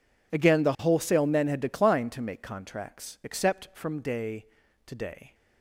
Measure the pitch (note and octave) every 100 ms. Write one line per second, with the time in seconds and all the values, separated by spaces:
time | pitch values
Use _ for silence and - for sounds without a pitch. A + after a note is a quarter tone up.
0 | _ _ _ D#3 E3 D#3 D3 C3+ E3 E3
1 | - E3+ D3 D3+ D3 C#3 C3+ - G#3+ D#3
2 | A#2 C3 A2+ F#2 - G2 F#2+ G#2+ G2 -
3 | - - - - F#3+ F#3+ - - D#3+ D3+
4 | C3 A#2+ A2 A2 _ _ _ _ - A#2
5 | G2+ - - _ _ _